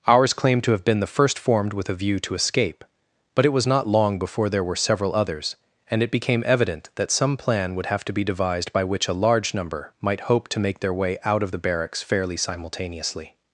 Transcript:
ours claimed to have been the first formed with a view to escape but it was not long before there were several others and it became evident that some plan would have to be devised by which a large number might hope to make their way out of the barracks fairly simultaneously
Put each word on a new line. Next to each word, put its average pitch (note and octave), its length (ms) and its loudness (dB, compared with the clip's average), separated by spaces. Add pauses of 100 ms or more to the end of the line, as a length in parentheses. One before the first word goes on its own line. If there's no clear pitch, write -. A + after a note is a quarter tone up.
ours B2 260 6
claimed B2+ 300 2
to - 80 2
have G2+ 140 0
been A2 140 4
the G2 80 0
first - 300 2
formed G#2 360 2
with G2 140 -4
a G2+ 60 -4
view G2 280 0
to - 120 -6
escape - 500 -2 (520)
but C3 100 4
it D3 80 4
was B2+ 140 2
not C3 200 2
long G#2 300 2
before G2 320 -2
there G2 140 0
were F2+ 120 -4
several G2 400 0
others F#2 400 -2 (360)
and A2 100 0
it A#2 80 0
became A#2+ 360 0
evident G#2+ 500 0
that G2+ 160 -2
some C#3 260 0
plan F#2+ 380 -2
would F#2 100 -4
have - 200 -2
to G#2+ 80 -6
be G2+ 100 0
devised F#2 500 -2
by F#2+ 100 2
which F#2+ 240 -2
a F#2+ 60 -2
large G#2+ 400 2
number D#2+ 480 -6
might G2+ 200 -2
hope A#2+ 280 2
to - 100 -4
make G2+ 200 0
their F#2+ 140 -2
way F#2 300 -2
out G#2+ 200 2
of F#2+ 80 -4
the F#2+ 80 -6
barracks E2+ 440 -2
fairly F#2 360 -2
simultaneously E2+ 960 -8 (200)